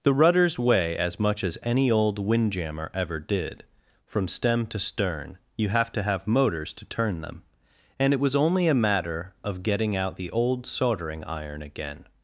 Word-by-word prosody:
The 140 -1 +5
rudders 175 +3 +6
weigh 95 -9 +3
as 85 0 -2
much 105 -1 +1
as 90 -3 -1
any 125 +2 +2
old 110 -2 +3
windjammer 100 -7 -1
ever 85 -4 -3
did 90 +4 -4 0.4
from 100 -3 -2
stem 120 +5 +1
to 110 -1 -5
stern; 90 -3 -1 0.2
you 105 -2 0
have 115 +2 +2
to 110 - -2
have 100 -2 -1
motors 110 - +1
to - - -15
turn 105 -8 -2
them; 85 - -11 0.6
and 135 +1 +4
it 140 - +2
was 140 0 +2
only 170 +5 +3
a 140 -7 +4
matter 95 -3 0
of 95 -3 -5
getting 105 +1 0
out 95 0 -2
the 90 -1 -7
old 125 +2 0
soldering 85 -11 -2
iron 75 -2 -7
again. 75 0 -9
105 Hz, 180 wpm, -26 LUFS, 85-120 Hz, 0.6 s, rudders